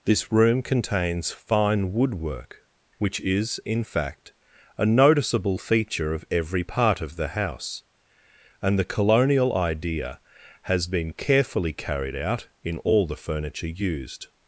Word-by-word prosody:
This 110 +1 +2
room 115 +3 +5
contains 90 -9 -1
fine 105 -3 +1
woodwork, 85 - -3 0.3
which 100 -1 -1
is, 100 +5 -1
in 115 +2 -1
fact, 110 - -5 0.4
a 105 - +1
noticeable 115 -5 +5
feature 110 -7 0
of 80 0 -6
every 85 +2 -1
part 110 +3 +1
of 80 -1 -8
the - - -3
house, - - -5 0.8
and 95 0 +2
the - - +3
Colonial 125 +7 +3
idea 80 -6 -2 0.4
has 90 -2 0
been 85 -3 -3
carefully 125 - +1
carried 70 -2 -5
out - - -3 0.2
in 85 -1 -5
all 105 -4 +3
the 75 - -6
furniture 75 +1 -6
used. 80 -6 -5
95 Hz, 135 wpm, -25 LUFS, 80-110 Hz, 0.8 s, room